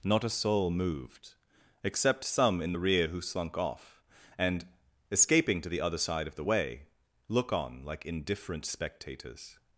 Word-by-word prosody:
Not 105 +3 +3
a 115 - -1
soul 105 -5 +1
moved; 85 -8 -5 0.5
except - - +2
some 90 - +3
in 85 +2 -3
the 85 - -3
rear 90 -3 +3
who 90 +1 -7
slunk 85 -2 -5
off, - - -6 0.3
and, 90 -1 0 0.4
escaping 155 - +7
to 90 - -8
the 90 - -2
other 85 -1 -2
side 80 -1 -1
of - - -14
the - - -8
way, 75 +3 -1 0.4
look 125 +3 0
on 65 -1 -3
like 75 +1 -9
indifferent 85 0 -6
spectators. 65 - -9
90 Hz, 160 wpm, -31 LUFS, 80-95 Hz, 0.5 s, escaping